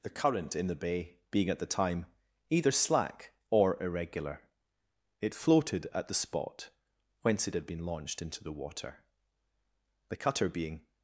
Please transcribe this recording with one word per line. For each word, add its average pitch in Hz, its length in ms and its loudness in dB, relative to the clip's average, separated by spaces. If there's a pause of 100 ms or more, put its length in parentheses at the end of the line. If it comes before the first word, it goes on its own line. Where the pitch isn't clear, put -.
The 104 60 -4
current 104 460 0
in 90 120 0
the 90 80 0
bay 87 420 -4 (120)
being 98 200 4
at 90 100 0
the 87 60 -2
time 87 420 0 (420)
either 156 220 4
slack - 640 0 (160)
or 98 320 4
irregular, 85 600 -4 (800)
it 107 140 -2
floated 147 580 2
at 90 140 -4
the 98 60 -6
spot - 560 -4 (520)
whence 110 260 2
it 95 60 -6
had 80 140 -4
been 85 180 -6
launched 78 360 -6
into 82 220 -10
the 82 80 -8
water. - 520 -10 (1040)
The 110 60 -2
cutter, 113 340 2
being 80 380 -4 (180)